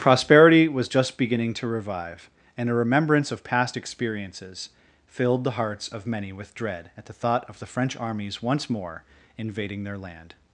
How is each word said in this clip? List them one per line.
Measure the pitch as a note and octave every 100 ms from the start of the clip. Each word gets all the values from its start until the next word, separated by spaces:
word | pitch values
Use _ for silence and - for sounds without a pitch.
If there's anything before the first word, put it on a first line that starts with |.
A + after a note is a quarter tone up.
Prosperity | C#3 B2+ - D3+ E3 D#3+ D#3+
was | C3 A#2
just | C3 B2+
beginning | - B2 A#2 A#2
to | A2 A#2+
revive, | A2+ G#2 F#2 E2+ E2+ - _ _ -
and | A#2+
a |
remembrance | A#2+ A#2 C#3 D#3 D3+ C#3+
of | A#2
past | - B2 B2 A#2+
experiences | - - A#2+ G#2+ F#2+ - F#2 F2+ - _ _ _ _
filled | - B2 B2+
the | B2+
hearts | A#2 A2 G2+ -
of | A2+ G2
many | A2 G2
with | F#2+ G2+
dread | - A2 F2 E2+ -
at |
the | -
thought | G2+ A#2 A#2+ -
of | G#2
the | G#2+
French | - C3 -
armies | A2+ G#2+ G2+ G2
once | A#2 C#3+ -
more | A2+ F2 E2 _ _ _ -
invading | A2 G#2 G2+ G2+
their | G2+ G2+
land. | F#2 E2 E2 - _